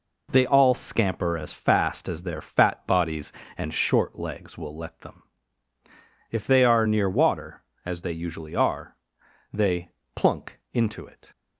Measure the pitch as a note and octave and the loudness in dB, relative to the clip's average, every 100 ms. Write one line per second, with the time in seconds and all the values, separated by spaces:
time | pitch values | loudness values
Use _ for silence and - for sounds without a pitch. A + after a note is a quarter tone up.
0 | _ _ _ C3+ B2+ C#3 C3 B2 - - | _ _ _ 0 4 4 4 2 0 0
1 | G2 - F2 E2+ D2+ - - G2 D#2+ - | 0 -2 -4 -4 -6 -4 2 2 2 -4
2 | - E2 F2+ D#2 - - G#2+ - - F#2 | -8 -6 -6 -8 -2 4 4 2 0 0
3 | D#2+ D#2 D2+ - - - D#2+ - - B2 | 2 -4 -8 -16 -18 -8 -6 -4 0 2
4 | F2+ - E2+ D2+ F2+ - D#2 D#2 D#2+ _ | 0 -4 -8 -8 -14 -10 -10 -8 -10 _
5 | - E2+ _ _ _ _ _ _ _ - | -18 -18 _ _ _ _ _ _ _ -20
6 | _ _ _ A2+ - C3 B2 A#2 G#2+ G#2+ | _ _ _ -6 2 4 6 4 4 2
7 | G2 G2+ D#3 E2 D#2 - _ _ F2+ F2 | 2 2 2 0 -8 -16 _ _ -6 -6
8 | F2 E2 E2+ D#2+ D#2 F2 B2 D2 D2+ _ | -4 -4 -6 -6 -6 0 0 -2 -12 _
9 | _ _ _ _ _ G2+ G2+ F2 F2 _ | _ _ _ _ _ 0 0 0 -6 _
10 | _ - E3+ E2+ - - _ B2 A2 - | _ 0 0 0 -10 -20 _ -2 -2 -4
11 | D2 - - _ _ | -14 -18 -20 _ _